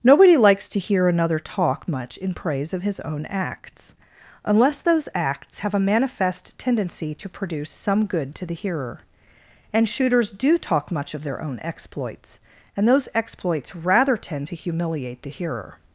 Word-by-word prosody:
Nobody 330 +8 +10
likes 205 -7 +6
to 205 - 0
hear 185 -1 +2
another 165 -2 +2
talk 180 +2 -2
much 130 -7 -5
in 190 0 -4
praise 155 -3 -4
of 185 - -2
his 205 0 -3
own 155 -1 -6
acts, 195 -2 -6 0.5
unless 245 +8 +4
those 330 -3 +3
acts - - -3
have 205 0 -2
a - - +3
manifest 195 -3 0
tendency 195 -10 -1
to 195 +6 -9
produce 165 -6 -6
some 205 +5 0
good 160 -8 -3
to 180 - -7
the 170 - -5
hearer; 160 -9 -5 0.7
and 225 0 +4
shooters 245 -3 +2
do 270 - +3
talk 155 - -1
much 145 -1 -4
of 150 0 -8
their 140 +2 -5
own 135 -7 -6
exploits, - - -7 0.4
and 205 +2 +3
those 265 +2 +4
exploits 180 - -2
rather 220 +10 +4
tend 145 -8 -6
to 165 +4 -7
humiliate 165 -7 -4
the 140 - -9
hearer. 145 - -7
185 Hz, 170 wpm, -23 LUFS, 155-215 Hz, 0.7 s, Nobody